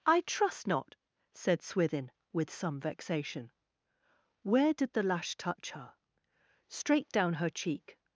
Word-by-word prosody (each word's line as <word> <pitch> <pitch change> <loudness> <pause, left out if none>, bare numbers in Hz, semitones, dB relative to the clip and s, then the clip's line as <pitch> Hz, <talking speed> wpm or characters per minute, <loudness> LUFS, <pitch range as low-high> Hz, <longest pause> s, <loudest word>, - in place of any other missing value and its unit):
'I 330 +2 +8
trust 400 +3 0
not,' - - 0 0.4
said 180 -4 +1
Swithin, 155 -8 0 0.2
with 160 -3 0
some 160 -7 -4
vexation. 150 -4 -4 0.9
'Where 260 +9 +5
did 270 -2 -1
the 215 - +2
lash 180 -2 0
touch 175 -1 -5
her?' - - -13 0.7
'Straight 295 0 +2
down 185 -9 +3
her 170 +1 0
cheek.' 160 -1 -5
175 Hz, 135 wpm, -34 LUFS, 160-260 Hz, 0.9 s, I